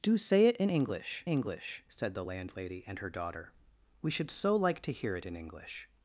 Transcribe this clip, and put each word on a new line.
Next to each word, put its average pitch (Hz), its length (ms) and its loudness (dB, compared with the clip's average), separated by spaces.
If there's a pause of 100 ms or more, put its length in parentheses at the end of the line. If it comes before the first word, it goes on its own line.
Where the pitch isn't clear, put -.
"Do 220 160 6
say 202 300 8
it 233 100 4
in 196 120 4
English 120 560 0
English," 113 600 -2
said 104 260 -4
the 95 100 -4
landlady 92 640 -8
and 98 140 -8
her 98 100 -6
daughter; 87 420 -6 (480)
"we 156 100 -2
should 156 200 -4
so 202 260 2
like 180 260 2
to 147 100 -6
hear 101 240 -4
it 87 100 -8
in 87 100 -8
English." 82 520 -14 (160)